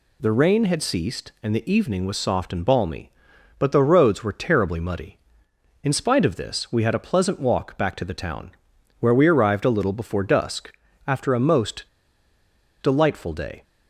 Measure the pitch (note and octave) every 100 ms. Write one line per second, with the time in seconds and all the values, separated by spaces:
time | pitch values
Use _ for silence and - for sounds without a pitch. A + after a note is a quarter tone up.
0 | _ _ A2 A2 E3 G#3+ G#3 E3+ - F#2
1 | E2 - - _ G#2+ A2 - G#3 G3 F#2+
2 | F#2+ G2 - F#2 F2+ F2 F#2 C3 F#2 B1+
3 | - _ _ - _ _ C#3 D3 C3+ F3+
4 | C3+ B2+ G#2+ - - D3+ F#2 E2+ F2 F2
5 | G2 _ _ _ _ _ _ _ C#3+ D3
6 | - C4+ C#3+ E2 A1+ - - A#2+ A2+ A2
7 | - F3+ F#3 - C3 F#2 - - G2 -
8 | F#2 F2+ F2 A#1+ G1+ _ _ _ _ _
9 | A#2 A#2+ D#3 D3+ G#2 G#2 C3 G#2+ F#2+ G#2
10 | - G2+ F#2+ C3+ D#2 - - _ _ _
11 | - C3+ - A#2+ C#3 D#3 G#2 - - _
12 | _ _ _ _ _ _ _ _ C#3+ C3+
13 | D#3 - F2+ D#2 C#2 - _ _